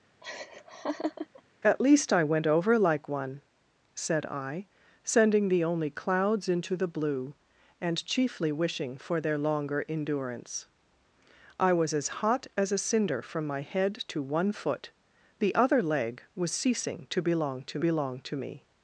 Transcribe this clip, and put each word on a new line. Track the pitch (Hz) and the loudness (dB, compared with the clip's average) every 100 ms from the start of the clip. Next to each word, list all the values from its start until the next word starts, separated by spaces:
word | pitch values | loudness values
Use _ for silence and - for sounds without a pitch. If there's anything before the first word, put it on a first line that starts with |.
| _ _ - - - - - - - 302 311 - 311 - _ _ 214 | _ _ -14 -12 -14 -18 -20 -8 -6 -4 -6 -6 -14 -14 _ _ 2
"At | - | 4
least | 262 294 - | 6 6 6
I | 190 147 | 2 4
went | 156 156 | 2 4
over | 156 196 233 | 4 4 4
like | 185 151 151 | 4 2 -2
one," | 143 131 139 _ _ _ _ _ - | -6 -6 -10 _ _ _ _ _ -12
said | - 156 - | -2 -2 -2
I, | 143 135 156 202 _ _ _ | -8 -6 -8 -12 _ _ _
sending | - 233 220 208 202 | 2 4 6 4 4
the | 180 | 2
only | 165 170 151 | 2 0 -2
clouds | - - 185 196 220 185 | -4 -2 2 2 0 0
into | 175 - 180 | -2 0 -4
the | 185 | -2
blue, | 165 151 135 131 - _ _ _ _ | -2 -2 -2 -4 -12 _ _ _ _
and | 175 165 | -4 -4
chiefly | - - 254 - 160 | -2 -2 -2 0 -2
wishing | 147 170 - 135 131 | 0 -2 -2 -6 -8
for | - 165 | -4 -2
their | 151 147 | 0 0
longer | 151 151 143 143 - | 0 0 -2 -4 -2
endurance. | 160 151 147 131 120 - - - _ _ _ _ _ _ - - - | -4 -2 -2 -4 -8 -10 -14 -14 _ _ _ _ _ _ -20 -20 0
I | 185 | 2
was | 175 160 | 2 2
as | 151 139 - | -2 -4 -2
hot | 214 262 - - | 0 0 -2 -2
as | 196 | 0
a | 196 | 0
cinder | - 220 196 127 | 0 0 0 -2
from | - 165 151 | -4 -4 -4
my | 139 | -4
head | 143 190 196 208 - | -4 0 0 -2 -6
to | 156 | -6
one | 135 156 196 | -2 0 0
foot; | 202 151 131 - _ _ _ _ _ | -2 -2 -4 -8 _ _ _ _ _
the | 202 - | 0 2
other | 254 277 | 4 4
leg | 165 151 117 123 - - | 2 0 -2 -6 -16 -6
was | 170 | -4
ceasing | - 262 233 - - 143 | 0 0 0 -4 -8 -4
to | - | -2
belong | 165 170 147 131 | 0 0 0 -4
to | 135 151 | -6 -2
belong | 165 160 139 127 | 0 0 -2 -6
to | - 143 | -8 -6
me. | 117 135 _ _ | -6 -10 _ _